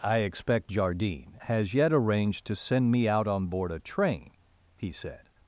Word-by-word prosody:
"I 110 +2 +3
expect 110 +4 -1
Jardine 95 - -2
has 110 -4 -1
yet 155 +3 +5
arranged 105 - +2
to 105 - -3
send 125 +3 +2
me 120 -2 +3
out 105 0 +2
on 100 -2 0
board 90 0 -3
a 80 - -6
train?" - - -2 0.5
he 95 0 -7
said. - - -11
105 Hz, 175 wpm, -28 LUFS, 95-115 Hz, 0.5 s, yet